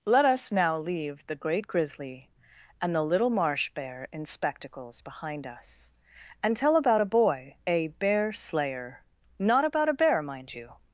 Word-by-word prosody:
Let 260 +6 +6
us 255 -3 +4
now 170 -5 +2
leave 155 -3 -6
the 155 - -5
great 160 +8 -3
grizzly 140 -6 -4 0.5
and 175 -1 -1
the 155 - +2
little 180 +10 +2
marsh 165 - +1
bear 130 -2 -9
in 155 -1 -8
spectacles 135 -5 -3
behind 150 -4 -9
us 65 - -7 0.5
and 220 +2 +2
tell 295 +7 +4
about 240 -9 +4
a 210 - +3
boy, 150 - +2
a 170 -2 +1
bear 205 +6 0
slayer; 135 -9 -3 0.3
not 230 +7 +4
about 310 0 +1
a 305 - +4
bear, 315 - +3
mind 135 -3 -10
you. 120 0 -14
160 Hz, 165 wpm, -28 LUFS, 140-215 Hz, 0.5 s, Let